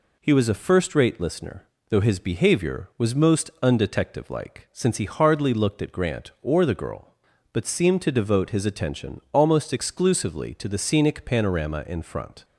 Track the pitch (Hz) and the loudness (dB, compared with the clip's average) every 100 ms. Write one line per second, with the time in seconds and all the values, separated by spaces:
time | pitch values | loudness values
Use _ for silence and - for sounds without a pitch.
0 | _ _ - 139 113 101 - 185 - 151 | _ _ 2 4 4 -2 2 2 4 2
1 | 120 - 85 - - - _ _ _ 107 | 2 0 -6 -6 -14 -14 _ _ _ 2
2 | 107 92 - 95 196 139 78 65 92 _ | 2 0 -4 0 2 2 0 -6 -12 _
3 | 117 131 160 160 - _ 127 120 101 - | -2 2 4 4 -2 _ 2 4 2 0
4 | 92 - - 60 - - _ - 117 - | -4 -8 -10 -10 -10 -16 _ -2 -2 -2
5 | 95 - 156 156 139 110 104 - 73 - | -6 2 2 4 0 2 0 -2 -10 -4
6 | 87 64 - _ 107 170 165 92 64 50 | -4 -4 -12 _ -2 0 0 -2 -6 -10
7 | _ _ _ _ _ 117 - - 175 185 | _ _ _ _ _ -8 -6 0 2 2
8 | 170 123 101 98 90 104 104 - 78 69 | 0 0 2 0 2 -2 -4 -4 -6 -6
9 | 69 - _ 139 156 156 - 131 - - | -12 -14 _ 2 4 2 0 -6 -6 0
10 | 185 180 95 80 58 - 104 98 - 156 | 2 2 -2 -6 -10 -8 -6 -4 0 2
11 | 151 - - 120 104 87 76 76 - 85 | 2 0 -4 0 0 0 -2 -6 -6 -8
12 | - 76 - - _ | -8 -10 -10 -18 _